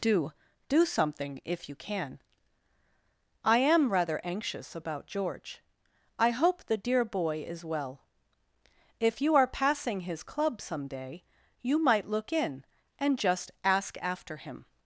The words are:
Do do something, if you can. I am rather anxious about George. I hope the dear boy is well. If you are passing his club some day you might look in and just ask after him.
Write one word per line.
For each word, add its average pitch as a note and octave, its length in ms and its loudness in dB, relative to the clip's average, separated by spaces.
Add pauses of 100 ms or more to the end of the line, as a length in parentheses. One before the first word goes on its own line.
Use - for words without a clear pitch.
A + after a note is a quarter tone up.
Do F#3 320 2 (340)
do D#4+ 180 4
something, C#3+ 600 -2
if - 240 -4
you C#3 60 -10
can. D3+ 440 -6 (1200)
I A3+ 160 4
am C#4+ 320 4
rather E3+ 320 0
anxious - 520 -6
about D#3 300 -6
George. - 560 -6 (560)
I A#3+ 140 4
hope D#4+ 320 2
the A3+ 140 0
dear B3 280 0
boy D#3+ 380 -2
is E3+ 200 -8
well. D3 380 -4 (1000)
If A3+ 220 2
you D#4 140 4
are C4 120 8
passing C4 540 0
his E3+ 220 -6
club D4 380 -2
some C#3+ 260 -6
day C3 360 -10 (380)
you C4 160 2
might C4 300 4
look G#3+ 260 -2
in E3 320 0 (320)
and C#4+ 220 2
just F#3 320 0 (120)
ask F#3+ 380 0
after F3+ 360 -6
him. B2+ 280 -12 (200)